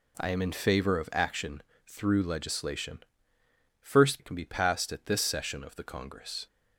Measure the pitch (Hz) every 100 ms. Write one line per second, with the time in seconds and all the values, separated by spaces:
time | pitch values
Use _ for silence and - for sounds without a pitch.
0 | _ - 90 92 92 - - 98 95 87
1 | 78 82 87 - 78 73 - _ - -
2 | 104 101 87 80 - - 76 71 - -
3 | - _ _ _ _ _ _ _ - 139
4 | 139 - - 87 82 - 90 87 - 73
5 | - 101 - 76 - 71 69 - - 65
6 | 65 - - - - _ _